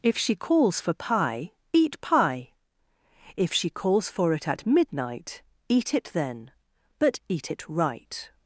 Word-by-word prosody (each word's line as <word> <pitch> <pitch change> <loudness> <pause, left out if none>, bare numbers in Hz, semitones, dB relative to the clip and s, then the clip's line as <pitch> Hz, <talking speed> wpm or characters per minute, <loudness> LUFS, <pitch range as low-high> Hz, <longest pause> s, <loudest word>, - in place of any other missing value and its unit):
If 230 -1 +3
she 230 - +1
calls 280 - +3
for 170 - -2
pie, 175 - -1 0.2
eat 320 -2 +3
pie. 130 - +2 0.9
If 185 -5 0
she 175 - +2
calls 190 +5 0
for 170 -4 +1
it 155 - -5
at - - -3
midnight, 145 - 0 0.3
eat 245 +2 +2
it 275 - -1
then, 130 -7 -5 0.5
but 290 -4 +2
eat 170 -8 -4
it - - -8
right." 155 -6 -4
185 Hz, 150 wpm, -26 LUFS, -, 0.9 s, If